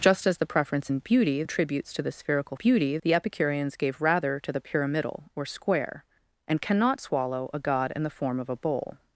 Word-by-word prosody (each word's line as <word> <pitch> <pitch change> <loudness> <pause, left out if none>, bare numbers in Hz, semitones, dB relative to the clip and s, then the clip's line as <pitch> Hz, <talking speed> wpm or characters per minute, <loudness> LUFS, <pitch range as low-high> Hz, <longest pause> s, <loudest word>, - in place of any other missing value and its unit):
Just 190 +2 +6
as 185 -3 +3
the 160 - +1
preference 145 -3 0
in 135 -1 0
beauty 155 - +3
attributes 155 -3 -2
to - - -3
the - - -2
spherical 140 -2 -2
beauty 155 - +3
the 165 - +4
Epicureans 145 -7 0
gave 135 -2 -2
rather 155 -4 +3
to - - -5
the 140 - -2
pyramidal 145 +1 -2
or 145 - -4
square, - - -2 0.4
and 155 0 +1
cannot 225 +9 +3
swallow 130 0 -2
a 150 - -3
god 130 -2 0
in 150 - -3
the 155 - -1
form 130 -3 -3
of 125 0 -7
a 125 - -2
bowl. - - -3
145 Hz, 205 wpm, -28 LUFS, 140-165 Hz, 0.4 s, Just